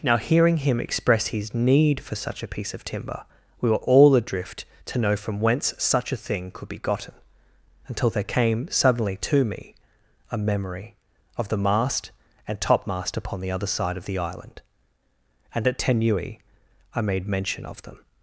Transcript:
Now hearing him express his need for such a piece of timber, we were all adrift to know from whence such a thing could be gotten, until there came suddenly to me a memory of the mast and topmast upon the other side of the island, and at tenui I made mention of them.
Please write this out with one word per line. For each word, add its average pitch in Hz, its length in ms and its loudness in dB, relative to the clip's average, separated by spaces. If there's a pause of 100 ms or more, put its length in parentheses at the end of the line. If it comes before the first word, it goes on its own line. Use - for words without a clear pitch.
Now 123 140 4
hearing 165 400 4
him 135 220 0
express - 480 0
his 104 260 -6
need 135 460 4
for - 160 -8
such - 260 -8
a - 60 -8
piece - 260 -8
of - 100 -12
timber, - 400 -8 (360)
we 120 100 2
were 110 80 4
all 139 380 8
adrift - 500 -2 (200)
to - 140 -4
know 107 160 4
from 101 240 -6
whence 113 380 0
such - 340 0
a 123 60 -4
thing 92 340 -6
could - 180 -12
be 90 100 -8
gotten, - 340 -4 (760)
until 120 220 0
there 104 120 -2
came 117 480 0
suddenly 117 460 2
to 143 260 0
me - 320 -6 (560)
a 113 60 -4
memory 101 580 -4 (420)
of 107 120 -4
the 110 80 0
mast 104 540 0 (360)
and 107 140 -6
topmast 92 560 0
upon 101 240 -6
the 92 100 -4
other 92 160 -2
side 90 300 -2
of 92 80 -10
the 95 140 -4
island, 90 420 -8 (920)
and 110 140 -2
at 127 120 0
tenui 113 600 0 (560)
I 120 60 -2
made 95 260 -2
mention 98 380 -4
of - 180 -12
them. - 220 -18 (180)